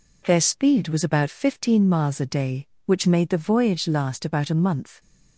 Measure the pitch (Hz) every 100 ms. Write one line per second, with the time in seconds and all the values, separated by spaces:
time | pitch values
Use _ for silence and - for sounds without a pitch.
0 | _ _ - 175 - - 277 269 160 156
1 | 156 151 147 - 277 - - 220 196 170
2 | 143 135 135 147 135 131 - _ - 185
3 | 185 170 170 175 156 226 240 170 - 151
4 | 139 123 156 151 143 160 190 143 - -
5 | _ _ _